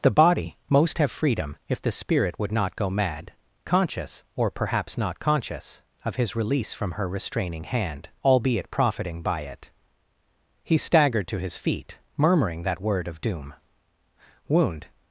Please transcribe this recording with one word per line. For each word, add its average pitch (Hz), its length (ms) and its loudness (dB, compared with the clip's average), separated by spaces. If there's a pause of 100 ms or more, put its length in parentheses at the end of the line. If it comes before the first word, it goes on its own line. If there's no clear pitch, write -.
The 135 80 6
body 151 460 4 (100)
most 147 300 4
have 147 140 2
freedom 92 460 -2 (120)
if 131 120 -2
the 117 100 0
spirit 110 480 0
would 104 120 -2
not 107 240 0
go 101 140 -2
mad. 92 440 -2 (320)
Conscious, 180 580 0 (120)
or 117 140 0
perhaps - 480 -2
not 101 220 -2
conscious, - 600 -4 (220)
of 113 120 -4
his 120 200 -2
release 117 380 0
from 92 200 -2
her 101 140 -2
restraining 90 580 -4
hand, 82 440 -4 (160)
albeit 127 460 2
profiting 90 500 -2
by 82 200 -2
it, - 280 -12 (960)
he 160 140 2
staggered 135 500 4
to 104 100 -4
his 87 200 -4
feet, - 420 -4 (180)
murmuring 131 460 2
that 90 180 -2
word 95 260 0
of 80 140 -8
doom: 76 320 -4 (960)
"Wound! 127 400 0 (240)